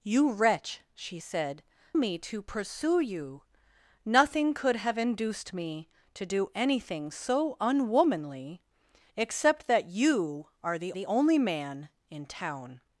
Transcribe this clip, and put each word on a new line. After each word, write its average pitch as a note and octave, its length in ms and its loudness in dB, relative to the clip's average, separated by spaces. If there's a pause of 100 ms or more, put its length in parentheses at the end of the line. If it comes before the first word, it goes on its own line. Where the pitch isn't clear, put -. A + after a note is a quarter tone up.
"You B3+ 280 4
wretch," G#3 500 0 (140)
she - 240 -12
said, D3+ 440 -4 (340)
"me G#3 220 2
to G#3 240 -8
pursue D#4 580 -2
you! D#3 420 -6 (640)
Nothing D4 480 4
could C4 240 0
have A3 220 -2
induced A3 560 -2
me D#3+ 340 -8 (260)
to G3 120 -8
do G3 280 0
anything G3+ 560 -2
so C#4 500 0
unwomanly G#3 1000 0 (560)
except D4+ 520 0
that A3+ 200 4
you F#3 600 0 (140)
are E3+ 160 -2
the F3 140 -6
the F#3+ 140 -8
only D4 340 4
man D3 520 -2 (200)
in D3 160 -10
town." C3 540 -10 (200)